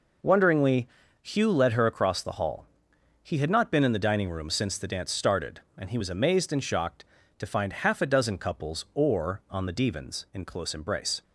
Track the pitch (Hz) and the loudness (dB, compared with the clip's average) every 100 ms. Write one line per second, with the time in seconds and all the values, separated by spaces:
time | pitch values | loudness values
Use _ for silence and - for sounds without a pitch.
0 | _ _ 147 196 185 156 139 127 120 _ | _ _ 2 6 6 6 4 2 -2 _
1 | _ _ - 202 220 160 127 113 113 - | _ _ -4 2 4 6 4 4 2 2
2 | 95 92 - - 80 - - _ _ _ | 0 0 -6 -4 -4 -4 -16 _ _ _
3 | _ _ - 156 143 220 226 151 135 107 | _ _ -4 -2 2 0 2 2 2 2
4 | 104 104 95 82 78 - 101 - 92 95 | 2 2 0 -4 -6 -4 -4 -4 -6 -6
5 | 82 - 120 98 64 - _ - 95 120 | -4 0 2 2 -2 -12 _ -14 -6 -4
6 | 92 90 143 185 170 147 - 95 85 - | -4 0 2 2 0 -4 0 -2 -2 -8
7 | - _ _ _ 110 107 101 - 202 - | -20 _ _ _ -4 -2 -2 -2 -2 0
8 | 160 135 113 92 92 87 78 82 - - | 2 2 2 -2 -4 -6 -8 -8 -8 -2
9 | 147 98 80 98 _ 95 92 90 127 78 | 0 0 -2 -6 _ -6 -4 -2 -2 -2
10 | 65 - - 98 85 92 82 80 78 87 | -10 -12 -10 -12 -10 -8 -8 -8 -6 -4
11 | - - _ | -4 -8 _